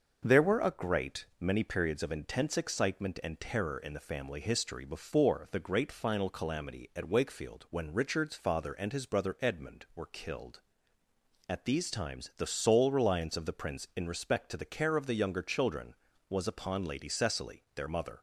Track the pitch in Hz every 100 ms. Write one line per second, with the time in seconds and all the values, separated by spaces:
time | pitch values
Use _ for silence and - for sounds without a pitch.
0 | _ _ 113 135 165 220 190 - 87 85
1 | 67 - - _ 87 104 110 98 82 78
2 | 78 78 76 - 151 - - - 101 -
3 | 98 - 85 80 - 117 82 67 76 73
4 | - 73 67 71 101 117 - 62 67 78
5 | - 151 135 69 76 95 82 98 151 -
6 | 117 104 95 - 80 78 71 64 60 -
7 | 78 107 135 - 62 55 - 85 78 90
8 | 139 160 151 - - 82 73 - 104 139
9 | 127 101 92 - 127 87 67 - - -
10 | 78 - - 65 62 - _ _ _ _
11 | _ _ _ _ - 87 - 147 - 110
12 | 78 65 - - 80 - - 113 135 135
13 | 110 87 80 - 82 - - 69 - -
14 | 85 85 - 123 - 90 - - 156 156
15 | 135 113 98 90 87 - 123 73 60 -
16 | _ _ _ 95 92 - 98 95 87 69
17 | 73 - 117 - 62 - _ - 71 82
18 | 82 57